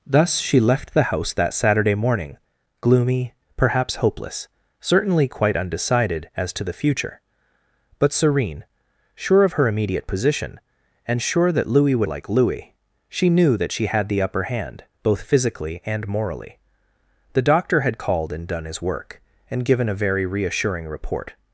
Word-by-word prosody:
Thus 155 Hz, +3 st, +4 dB
she 135 Hz, -, +4 dB
left 125 Hz, +5 st, +1 dB
the -, -, +3 dB
house -, -, -2 dB
that -, -, 0 dB
Saturday 105 Hz, -1 st, +3 dB
morning 105 Hz, -, -2 dB, 0.4 s
gloomy, 125 Hz, 0 st, +3 dB, 0.2 s
perhaps 130 Hz, -1 st, +1 dB
hopeless, -, -, -3 dB, 0.3 s
certainly 180 Hz, -5 st, +3 dB
quite 105 Hz, -4 st, 0 dB
undecided 90 Hz, -1 st, -1 dB
as 90 Hz, -1 st, -3 dB
to 105 Hz, -, -5 dB
the 90 Hz, -3 st, -5 dB
future, 145 Hz, +6 st, -2 dB, 0.8 s
but 145 Hz, 0 st, +4 dB
serene, 140 Hz, -, +1 dB, 0.5 s
sure 195 Hz, +1 st, +4 dB
of 190 Hz, -3 st, +2 dB
her 145 Hz, -4 st, +3 dB
immediate 105 Hz, -3 st, -2 dB
position, 130 Hz, +10 st, -1 dB, 0.5 s
and 120 Hz, 0 st, -1 dB
sure 175 Hz, +7 st, +2 dB
that 165 Hz, -, 0 dB
Louis 140 Hz, -1 st, +4 dB
would 110 Hz, -5 st, +1 dB
like 70 Hz, -4 st, -8 dB
Louis. -, -, 0 dB, 0.4 s
She 180 Hz, -, +2 dB
knew 170 Hz, -8 st, +5 dB
that -, -, -3 dB
she 110 Hz, -, -1 dB
had 105 Hz, -2 st, 0 dB
the 100 Hz, -1 st, 0 dB
upper 95 Hz, 0 st, -1 dB
hand, 115 Hz, +2 st, -6 dB, 0.2 s
both 105 Hz, -4 st, +1 dB
physically 105 Hz, -, -1 dB
and 110 Hz, 0 st, -4 dB
morally. 105 Hz, -1 st, -5 dB, 0.7 s
The 130 Hz, -, +3 dB
doctor 155 Hz, +4 st, +3 dB
had 125 Hz, -4 st, -1 dB
called 80 Hz, -3 st, -2 dB
and 85 Hz, +3 st, -8 dB
done 85 Hz, -2 st, -5 dB
his 80 Hz, 0 st, -8 dB
work, -, -, -6 dB, 0.3 s
and 125 Hz, -1 st, -3 dB
given 125 Hz, -3 st, +2 dB
a 100 Hz, -, -2 dB
very 95 Hz, -1 st, 0 dB
reassuring 95 Hz, -2 st, -2 dB
report. 75 Hz, -1 st, -8 dB
110 Hz, 160 wpm, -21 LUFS, 95-140 Hz, 0.8 s, knew